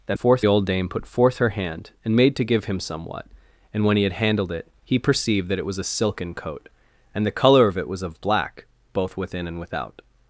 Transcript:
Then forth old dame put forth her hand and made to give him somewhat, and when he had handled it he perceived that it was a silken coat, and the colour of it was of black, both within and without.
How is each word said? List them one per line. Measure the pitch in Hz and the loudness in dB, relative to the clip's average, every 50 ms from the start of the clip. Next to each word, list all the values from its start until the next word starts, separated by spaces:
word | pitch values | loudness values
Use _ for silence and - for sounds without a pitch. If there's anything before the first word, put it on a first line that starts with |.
| _ | _
Then | - | -4
forth | 101 95 - 123 127 123 - | -4 0 4 4 4 6 6
old | 104 101 104 98 | 4 4 4 2
dame | 92 92 92 92 | 2 0 0 -2
put | 90 - - - | -2 -4 -6 -8
forth | - - - 123 127 123 | -6 0 2 2 2 4
her | - 127 110 | 2 0 0
hand | 95 101 95 85 80 85 - - _ _ _ | 0 -2 -6 -6 -6 -10 -14 -18 _ _ _
and | 113 110 | 0 4
made | 117 127 139 135 | 4 4 4 2
to | - 123 | 0 -2
give | 113 117 107 - | 0 0 0 0
him | - 98 90 | -2 -6 -6
somewhat, | - - 80 80 82 - - - - - - - _ _ _ _ _ _ - | -6 -8 -8 -8 -8 -10 -12 -12 -12 -14 -20 -20 _ _ _ _ _ _ -2
and | 107 107 | 2 2
when | 104 104 | 4 4
he | 104 101 | 4 2
had | 98 98 | 2 0
handled | - 113 107 107 104 98 85 | 0 0 0 2 0 -2 -4
it | 87 82 - _ _ _ _ | -6 -10 -10 _ _ _ _
he | - 131 123 | -2 -2 0
perceived | - - 135 - - 117 107 98 92 90 | 2 0 0 0 0 0 0 0 0 -2
that | 98 | -4
it | 92 78 | -4 -2
was | 90 98 | -4 -6
a | 95 92 | -6 -6
silken | - - - 113 107 98 - 90 87 82 | -6 -2 -2 -2 -2 -2 -4 -8 -8 -10
coat, | - - 82 73 - _ - _ _ _ _ _ _ _ _ _ | -10 -10 -10 -10 -10 _ -20 _ _ _ _ _ _ _ _ _
and | 104 104 | -2 -2
the | 104 | -2
colour | - - - 131 139 135 120 | 0 4 4 6 6 6 6
of | 101 87 | 4 2
it | 92 78 | -2 -6
was | 67 92 87 | -6 -6 -8
of | 92 87 80 _ | -8 -10 -10 _
black, | - 98 107 98 76 - _ - - _ _ _ _ _ _ | -2 -2 0 0 -2 -6 _ -18 -20 _ _ _ _ _ _
both | 98 92 92 - | -4 -4 -4 -4
within | - 92 - - 90 87 | -8 -8 -6 -6 -8 -8
and | 85 85 85 | -6 -8 -10
without. | 85 - - 73 60 50 _ - _ _ _ _ _ | -10 -8 -8 -8 -8 -10 _ -20 _ _ _ _ _